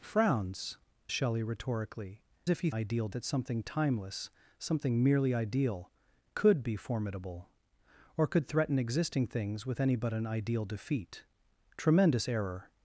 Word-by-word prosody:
"Frowns," 115 - +1 0.3
Shelley 115 -4 0
rhetorically, 110 -3 -5 0.3
if 175 - +3
he 170 - +1
ideal 110 -1 -2
that 120 - -7
something 125 -6 -2
timeless, 125 -11 -2 0.3
something 135 -7 +1
merely 135 -1 +5
ideal, 115 -5 -1 0.5
could 205 -9 +6
be 115 -3 -3
formidable, 95 -5 -6 0.7
or 155 -1 +3
could 170 -8 +2
threaten 155 -3 +2
existing 130 +2 +1
things 105 0 -4
with 130 0 -4
any 135 -1 +4
but 115 -1 -2
an 110 0 -2
ideal 110 0 -2
defeat. 105 - -5 0.5
Tremendous 155 - +5
error! 100 -4 -3
115 Hz, 130 wpm, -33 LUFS, 105-140 Hz, 0.7 s, could